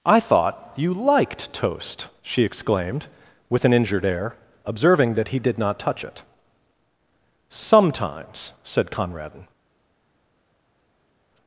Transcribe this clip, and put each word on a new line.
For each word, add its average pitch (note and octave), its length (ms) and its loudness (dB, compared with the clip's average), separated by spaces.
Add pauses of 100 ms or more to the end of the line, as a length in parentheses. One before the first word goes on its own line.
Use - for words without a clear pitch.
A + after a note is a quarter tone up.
"I G#3+ 140 6
thought F#2+ 560 0
you E3 200 -2
liked A3+ 580 0
toast," - 540 -6 (160)
she - 220 0
exclaimed, G2+ 640 -4 (420)
with A#2+ 160 0
an B2 80 6
injured G2+ 320 2
air, F#2+ 320 -4 (280)
observing A#2 500 2
that G#2+ 140 -2
he B2+ 100 -4
did A2+ 200 -2
not G#2 220 -2
touch - 260 -6
it. - 220 -16 (1200)
"Sometimes," - 1040 2 (100)
said - 260 -2
Conradin. E2 560 -8 (2000)